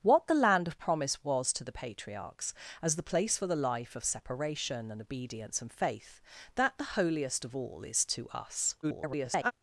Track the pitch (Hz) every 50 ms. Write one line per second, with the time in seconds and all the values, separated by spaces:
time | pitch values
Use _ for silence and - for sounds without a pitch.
0 | - 202 269 339 - - 330 302 254 214 196 180 175 170 156 - - - 165 156
1 | 139 139 - - - 147 139 127 131 - - - 123 131 - - - 123 101 -
2 | - 107 101 101 87 - - - - - - - - - - - - 165 156 170
3 | 165 - - 160 202 220 - - 196 180 175 151 139 127 120 120 120 - - 123
4 | - - - 110 _ - 127 127 151 151 151 147 - - 139 120 113 110 107 107
5 | 110 _ 139 127 123 120 117 110 107 104 - - 120 120 - - 190 151 110 107
6 | - - - - - - - - - - _ - 254 269 - - 294 - - 220
7 | 185 165 160 151 139 127 - - - 120 123 135 123 - - 80 - - - -
8 | - - - - 113 - - 120 110 - - - - - - _ - 151 - -
9 | - 151 135 147 131 120 - 175 131 - - _